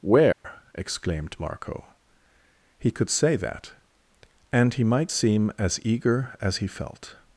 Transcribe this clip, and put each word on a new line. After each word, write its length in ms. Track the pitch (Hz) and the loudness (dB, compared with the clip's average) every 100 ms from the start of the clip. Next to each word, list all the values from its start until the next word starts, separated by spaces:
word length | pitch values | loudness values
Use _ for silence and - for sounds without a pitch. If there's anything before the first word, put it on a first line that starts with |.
Where?" 540 | 82 127 143 - - - _ | 6 6 6 2 -6 -18 _
exclaimed 640 | - - - 92 80 78 - | -12 -8 -4 -2 -2 -6 -8
Marco. 540 | 78 76 - - - _ _ _ _ _ _ _ _ _ | -8 -8 -10 -12 -14 _ _ _ _ _ _ _ _ _
He 100 | 120 | -4
could 220 | - 110 | -2 -2
say 260 | - 151 135 | 2 2 0
that, 360 | - - - - _ _ _ _ - _ _ | -4 -8 -16 -20 _ _ _ _ -20 _ _
and 220 | 120 123 | 2 2
he 120 | 131 | 2
might 280 | 110 123 170 | 2 2 0
seem 420 | - 117 107 107 - | 0 2 4 0 0
as 220 | 95 - | -2 -2
eager 540 | 113 117 120 120 127 - | -2 0 2 0 -2 -4
as 180 | 98 - | -4 -2
he 100 | 95 | -6
felt. 480 | - - - - - _ | -6 -12 -12 -20 -20 _